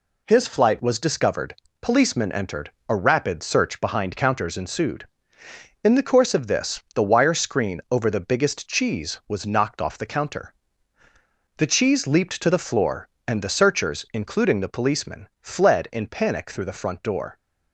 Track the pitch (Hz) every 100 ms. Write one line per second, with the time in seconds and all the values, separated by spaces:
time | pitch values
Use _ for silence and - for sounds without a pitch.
0 | _ _ - 226 - - 117 104 120 120
1 | 156 - 110 85 67 - _ _ - 254
2 | 254 - 104 - 98 73 73 _ - 107
3 | 107 151 - 82 - 135 85 - 104 107
4 | 95 - 135 135 85 92 92 - 147 71
5 | - _ _ _ - - - _ 214 254
6 | 269 254 254 175 107 87 - - _ -
7 | 101 113 147 165 - 135 107 87 _ 123
8 | 110 98 87 123 143 - - - 254 135
9 | - - _ 101 101 104 107 - 78 -
10 | 110 147 147 - - _ _ _ _ _
11 | _ _ _ _ _ - 156 - 262 277
12 | 139 156 190 - 170 175 - 117 82 67
13 | - _ - 110 95 - 196 - 87 73
14 | - 113 101 - 226 107 95 - 127 147
15 | - 85 98 _ - - 190 95 - 113
16 | 104 - 220 104 - - 95 - 101 90
17 | - 90 57 - _ _ _